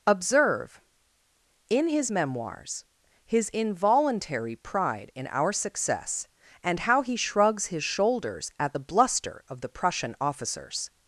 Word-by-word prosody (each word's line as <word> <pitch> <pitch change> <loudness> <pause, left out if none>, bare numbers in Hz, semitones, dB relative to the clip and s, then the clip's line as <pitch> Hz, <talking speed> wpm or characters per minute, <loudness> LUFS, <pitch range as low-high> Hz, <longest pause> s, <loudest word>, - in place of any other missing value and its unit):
Observe, 205 +9 +3 0.9
in 270 +9 +3
his 300 -7 +1
Memoirs, 135 - -4 0.4
his 225 -1 +1
involuntary 205 - +1
pride - - -3
in - - -9
our - - +1
success, - - -2 0.4
and 175 -1 0
how 240 +9 +5
he 250 -3 -3
shrugs 210 -1 +3
his 160 -6 -4
shoulders 225 +8 0
at 145 0 -2
the 145 - -3
bluster 240 - +2
of 130 -1 -12
the - - -7
Prussian 175 -10 -2
officers." 135 -6 -3
205 Hz, 125 wpm, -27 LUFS, 145-240 Hz, 0.9 s, how